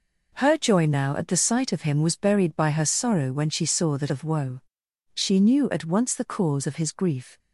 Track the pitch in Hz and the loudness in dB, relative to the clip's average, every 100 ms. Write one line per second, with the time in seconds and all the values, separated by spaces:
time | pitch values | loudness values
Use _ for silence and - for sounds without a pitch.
0 | _ _ _ - 269 311 - 185 156 143 | _ _ _ 0 2 2 4 4 4 2
1 | 139 - - 175 - 233 262 170 151 147 | 0 -2 -2 -2 0 0 0 -2 0 0
2 | 160 - 202 202 175 - 156 151 151 - | 0 0 2 2 0 0 0 0 0 -2
3 | 247 190 131 135 156 - 156 - 165 139 | 0 0 0 -2 -2 -2 -4 0 0 -2
4 | 143 127 156 156 131 127 _ _ _ _ | -2 -4 -2 -4 -4 -8 _ _ _ _
5 | _ - - 190 202 277 254 165 160 190 | _ -8 0 4 6 4 2 -2 -2 -2
6 | 254 - 247 - 165 139 147 139 156 - | 0 -4 -6 -2 0 0 -4 -4 -6 -2
7 | 185 131 - - _ | -2 -2 -8 -20 _